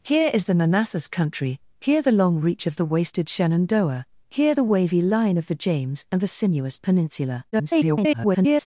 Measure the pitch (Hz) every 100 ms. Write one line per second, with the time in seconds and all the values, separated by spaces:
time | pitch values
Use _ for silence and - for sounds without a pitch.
0 | - 302 320 220 180 175 165 190 220 175
1 | - - 160 - 135 131 - _ - 302
2 | 277 214 180 165 160 - 170 151 160 160
3 | 170 - 160 - 170 170 180 220 170 127
4 | - - _ - 302 294 233 196 180 175
5 | 180 214 220 170 160 165 190 156 131 143
6 | - 185 190 - 208 151 131 - - 185
7 | 160 - 131 123 - 220 151 330 302 151
8 | 302 254 208 185 185 294 -